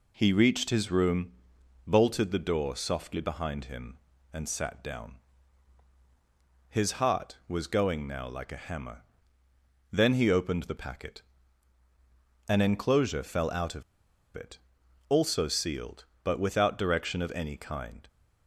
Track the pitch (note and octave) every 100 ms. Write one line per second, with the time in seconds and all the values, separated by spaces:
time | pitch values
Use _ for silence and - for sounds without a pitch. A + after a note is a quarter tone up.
0 | _ - G#2 F#2+ B2 B2 - A#2 G#2 F2+
1 | F2+ F2 F2+ - _ _ - - - G#2+
2 | A#2 - G2 F#2+ D#2+ D#2+ C#2+ C2+ - E2
3 | - E2+ D#2+ E2 D#2+ C#2+ C2 B1+ A#1+ C2
4 | _ _ _ D#2+ D2+ - D2+ - C#2+ B1+
5 | A1 - _ _ _ _ _ _ _ _
6 | _ _ _ _ _ _ _ A2 G2+ -
7 | B2+ F2 - - - F2 D#2 G#2+ G2 D#2+
8 | C#2+ C2+ B1 B1+ C2 C2+ - D#2+ B1 A#1
9 | _ _ _ _ _ _ _ _ _ F2
10 | A#2 B2+ A2+ F#2 F2+ F2 - - C#2 B1
11 | - - _ _ _ _ _ _ _ _
12 | _ _ _ _ - G#2 G2+ G2+ - C#3
13 | C3 D2 - F2 E2 F2 E2+ E2 - _
14 | _ _ _ - - - _ _ _ _
15 | _ D3 D#3 - D2+ - - C#2 A#1+ -
16 | - _ F#2 F2 G2 G#2+ G#2 - F#2+ E2
17 | - F2+ E2+ - D2+ C#2+ - C#2+ A#1 A#1
18 | - _ _ _